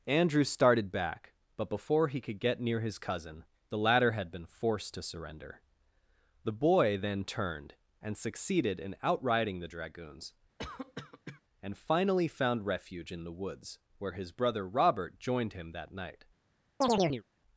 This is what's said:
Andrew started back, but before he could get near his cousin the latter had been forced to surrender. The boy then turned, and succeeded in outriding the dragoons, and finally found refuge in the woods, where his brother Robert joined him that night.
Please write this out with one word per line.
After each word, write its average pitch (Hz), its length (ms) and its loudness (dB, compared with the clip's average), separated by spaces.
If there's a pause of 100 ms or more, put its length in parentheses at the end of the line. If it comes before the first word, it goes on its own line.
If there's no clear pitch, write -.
Andrew 147 360 4
started 117 480 6
back, 87 420 -4 (240)
but 107 120 -2
before 151 380 2
he 131 140 -4
could 110 180 -6
get 120 200 0
near 117 200 0
his 110 180 -4
cousin 80 480 -8 (240)
the 113 80 -2
latter 117 340 6
had 101 180 -4
been 85 160 -10
forced - 480 -2
to 90 80 -8
surrender. 78 600 -10 (800)
The 113 80 -2
boy 123 460 4
then 98 260 -2
turned, 82 520 -4 (260)
and 107 160 -6
succeeded 113 640 -2
in 98 200 -8
outriding 113 600 0
the 85 60 -6
dragoons, 80 680 -10 (1300)
and 98 140 -8
finally 180 500 2
found 120 380 0
refuge 90 480 -4
in 85 100 -6
the 85 80 -8
woods, 85 480 -8 (200)
where 98 120 -4
his 90 220 -8
brother 110 340 0
Robert 113 540 0
joined 123 320 0
him 85 180 -8
that 80 220 -6
night. 90 320 -10 (1300)